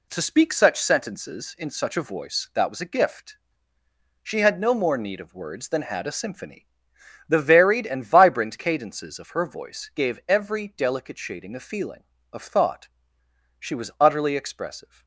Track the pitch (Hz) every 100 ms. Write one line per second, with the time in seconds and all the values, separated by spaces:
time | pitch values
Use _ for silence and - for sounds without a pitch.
0 | _ - - 302 320 - 196 - - 151
1 | 120 98 - - - - 151 - 123 175
2 | 151 92 71 - - - 92 104 175 262
3 | - - - - _ _ _ _ _ _
4 | _ _ - 220 208 175 220 247 175 135
5 | 104 92 85 92 80 95 - 160 135 107
6 | 110 - - - 76 - _ _ _ _
7 | - - - 156 139 165 185 233 214 127
8 | 107 165 190 123 110 - 175 156 107 -
9 | 82 - 85 165 175 - 67 - - -
10 | 131 113 - 202 202 214 208 - 127 131
11 | - 131 - 90 95 127 - 214 135 -
12 | _ _ _ - - 208 107 - - _
13 | _ _ _ _ _ _ - 135 113 _
14 | 151 151 147 143 - - 82 - - _